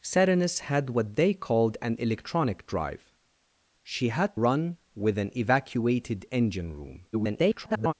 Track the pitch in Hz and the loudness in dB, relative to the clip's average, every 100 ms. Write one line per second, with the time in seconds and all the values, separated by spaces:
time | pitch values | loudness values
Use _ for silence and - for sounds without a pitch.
0 | - 185 190 180 175 - - 143 135 117 | 0 2 4 4 2 -2 -2 -2 0 0
1 | 107 107 180 190 - 113 113 110 117 113 | 0 2 2 0 0 4 4 0 -4 -2
2 | 117 110 - 170 135 95 - 92 76 73 | 0 -2 -2 0 0 -2 -4 -4 -2 -6
3 | _ _ _ _ _ _ _ _ - - | _ _ _ _ _ _ _ _ -12 -4
4 | 123 117 202 - 117 139 170 170 _ - | -2 0 -2 2 2 2 -2 -6 _ -2
5 | 107 101 101 127 113 135 - 123 117 123 | 0 0 -2 -2 2 2 2 -2 0 0
6 | - 101 - 127 117 92 82 73 71 - | -2 -8 -4 0 0 0 -8 -10 -12 -16
7 | - 113 107 107 185 - - 214 165 | -6 -2 -2 0 0 0 -6 -2 -2